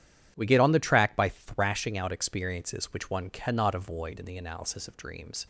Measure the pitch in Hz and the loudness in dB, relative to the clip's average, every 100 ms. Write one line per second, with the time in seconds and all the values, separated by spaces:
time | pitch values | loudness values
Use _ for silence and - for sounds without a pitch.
0 | _ _ _ - 110 131 139 160 - 127 | _ _ _ -6 6 8 8 6 6 6
1 | 107 - 98 - - - 101 104 120 101 | 6 4 0 0 -8 -2 0 0 -4 -4
2 | 92 92 - 101 92 87 - - - - | -4 -4 -4 -2 -4 -4 -6 -8 -8 -8
3 | - 95 104 - - 117 104 92 95 82 | -4 -6 -6 -6 -2 2 2 0 -6 -6
4 | 82 - 87 90 85 82 - - - - | -6 -8 -10 -10 -10 -8 -8 -10 -12 -14
5 | - 85 78 - | -14 -14 -12 -12